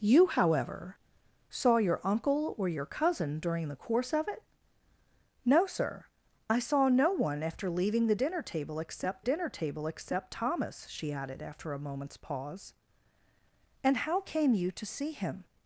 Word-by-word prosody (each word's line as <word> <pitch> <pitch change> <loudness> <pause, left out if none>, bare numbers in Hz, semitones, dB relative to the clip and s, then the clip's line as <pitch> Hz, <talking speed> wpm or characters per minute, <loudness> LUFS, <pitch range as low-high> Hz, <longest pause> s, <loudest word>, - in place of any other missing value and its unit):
"You, 270 - +9
however, - - +1 0.5
saw 240 -2 +5
your 195 -7 +2
uncle 280 - +1
or 195 -3 0
your 150 -5 -3
cousin 300 - 0
during 170 -1 -2
the 145 - -7
course 240 - -1
of 310 0 +1
it?" 415 - -5 1.0
"No, 315 +10 +6
sir; - - -4 0.4
I 220 - +4
saw 270 +2 +3
no 265 +7 +6
one 150 - 0
after 165 +4 -3
leaving 210 +7 +2
the 215 - +4
dinner 295 - 0
table 155 - -5
except 185 +4 -5
dinner 310 - 0
table 155 - -5
except 160 - -5
Thomas," - - -3
she 150 -1 -5
added, 135 -1 -6
after 150 0 -8
a 140 - -5
moment's 140 -1 -8
pause. 145 +5 -8 1.1
"And 265 -2 +5
how 335 +8 +1
came 310 -8 +2
you 185 -3 +1
to 215 - -8
see 285 +9 -4
him?" 190 - -6
205 Hz, 160 wpm, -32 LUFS, -, 1.1 s, You